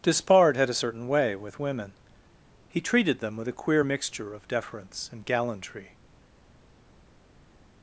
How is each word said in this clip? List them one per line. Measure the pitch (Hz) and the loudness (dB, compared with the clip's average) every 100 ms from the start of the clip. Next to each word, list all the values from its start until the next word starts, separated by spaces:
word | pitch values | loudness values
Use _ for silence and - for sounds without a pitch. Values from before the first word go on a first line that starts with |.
Despard | - 156 - 190 170 131 | 2 0 6 8 8 4
had | 131 | 0
a | 120 | 0
certain | 120 113 120 | -4 -6 -2
way | 147 123 | 2 2
with | 98 104 - | -2 -10 -6
women. | 143 131 101 - - - _ _ _ _ _ | -4 -4 -8 -14 -20 -20 _ _ _ _ _
He | 175 | -6
treated | - 240 185 131 | 0 2 2 0
them | 110 107 | -4 -6
with | 113 | -8
a | - | -6
queer | - 156 | 0 2
mixture | 139 139 - - 104 | 2 -2 -4 -8 -12
of | 104 - | -12 -4
deference | 120 - 113 95 - - | -4 -4 -14 -14 -14 -14
and | 117 | -12
gallantry. | 107 123 120 104 90 104 95 - - - _ _ - - - - - - - - _ - - - - - | -2 -2 -2 -6 -12 -16 -18 -20 -20 -20 _ _ -20 -20 -20 -20 -20 -20 -20 -20 _ -20 -20 -20 -20 -20